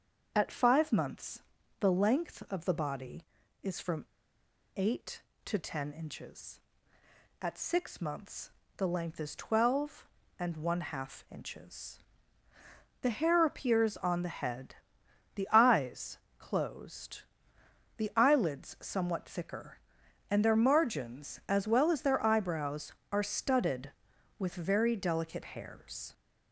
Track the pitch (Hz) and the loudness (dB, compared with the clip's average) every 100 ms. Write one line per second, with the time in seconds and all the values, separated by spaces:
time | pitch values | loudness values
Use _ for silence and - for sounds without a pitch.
0 | _ _ _ 208 208 - 240 277 311 196 | _ _ _ -2 0 2 4 6 4 2
1 | 135 - - - _ _ _ _ 196 180 | 0 -6 -14 -14 _ _ _ _ 2 4
2 | 202 277 339 - - 180 - 156 147 135 | 4 2 0 -12 -8 -4 -2 -2 -2 -4
3 | 123 151 - _ _ _ 196 - - 160 | -8 -12 -16 _ _ _ -8 -6 -4 -6
4 | - _ _ _ _ _ _ - 190 254 | -8 _ _ _ _ _ _ -2 -2 -2
5 | - - _ _ - 190 - 156 147 151 | -8 -14 _ _ -4 -4 -2 -6 -6 -6
6 | 156 - - - - - _ _ _ _ | -10 -10 -14 -14 -18 -20 _ _ _ _
7 | _ - _ _ 175 - - 349 - - | _ -20 _ _ -4 -4 0 0 -2 -6
8 | 160 147 - - - _ _ - 185 175 | -6 -6 -10 -14 -14 _ _ -2 0 0
9 | 165 - 151 - - 220 240 277 294 - | -2 -6 -8 -8 0 2 4 2 -2 -10
10 | - _ _ - 175 160 160 175 160 139 | -20 _ _ -6 -4 -2 -2 -2 -2 -6
11 | 135 - - - 131 - - - - - | -8 -10 -16 -12 -12 -12 -14 -14 -14 -16
12 | - _ _ _ _ - - - _ _ | -20 _ _ _ _ -20 -20 -20 _ _
13 | 247 214 320 339 320 - 247 226 220 - | -2 2 4 6 4 2 2 4 4 0
14 | 180 175 175 - 131 120 131 - _ _ | -2 0 -2 -2 -4 -4 -10 -18 _ _
15 | _ _ _ - 190 214 247 180 127 - | _ _ _ -6 4 6 8 6 2 -8
16 | - - _ _ - 190 131 117 - - | -14 -14 _ _ -2 0 0 -6 -14 -14
17 | - - - _ _ _ - _ _ - | -14 -16 -18 _ _ _ -20 _ _ -4
18 | 214 - 262 294 175 139 - - - 190 | -2 4 6 6 4 -2 -12 -14 -6 -2
19 | 175 175 - - - 113 - - _ _ | -2 -2 -4 -10 -8 -10 -12 -20 _ _
20 | - _ _ 208 220 220 240 294 285 151 | -20 _ _ 2 4 4 6 4 2 -2
21 | 117 127 151 - - 202 208 233 311 311 | -6 -10 -12 -14 -2 0 4 4 4 2
22 | 277 269 220 220 185 160 147 147 - - | 2 2 2 2 2 -2 -2 -4 -10 -16
23 | _ 202 202 - - 262 180 127 131 _ | _ -2 -2 -4 2 2 2 -2 -6 _
24 | _ _ _ _ 185 - 165 202 233 226 | _ _ _ _ -6 -4 0 2 2 0
25 | 175 165 165 - - 117 - - - - | 0 0 -2 -6 -8 -10 -12 -16 -14 -14
26 | - - _ _ _ | -14 -16 _ _ _